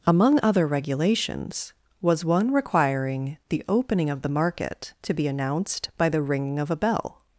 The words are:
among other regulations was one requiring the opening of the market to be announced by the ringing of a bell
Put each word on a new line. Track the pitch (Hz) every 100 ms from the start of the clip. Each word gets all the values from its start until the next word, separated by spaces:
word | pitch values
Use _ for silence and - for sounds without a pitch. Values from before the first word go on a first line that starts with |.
| -
among | 170 240 294
other | 220 196
regulations | 156 143 143 135 175 226 - 67 - - - _ _ _
was | 175 160
one | 165 175 233
requiring | 277 269 175 139 135 135 135 135 151 _
the | 156 -
opening | 220 254 190 151
of | 139
the | 147
market | 147 170 - - - - _
to | -
be | 160 147
announced | 139 135 151 202 - - -
by | 165
the | 156
ringing | 143 139 139 143
of | 147
a | 156
bell | 214 226 - - _